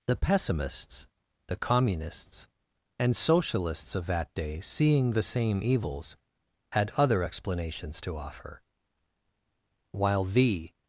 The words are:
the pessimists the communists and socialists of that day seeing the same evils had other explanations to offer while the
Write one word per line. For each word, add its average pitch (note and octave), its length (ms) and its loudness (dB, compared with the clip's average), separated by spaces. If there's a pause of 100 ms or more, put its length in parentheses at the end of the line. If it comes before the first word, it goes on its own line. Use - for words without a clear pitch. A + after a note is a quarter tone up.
the B2+ 80 2
pessimists - 920 0 (400)
the - 100 -2
communists - 880 -2 (500)
and B2 160 2
socialists A2 800 0
of F2 140 -2
that E2+ 260 -2
day D#2 280 -4
seeing C#3+ 500 2
the G#2+ 120 2
same A2 380 2
evils F2+ 540 -2 (560)
had G#2+ 240 2
other B2 280 4
explanations E2+ 800 -4
to E2 140 -6
offer D2+ 460 -12 (1300)
while G2 340 0
the F#2+ 480 2 (160)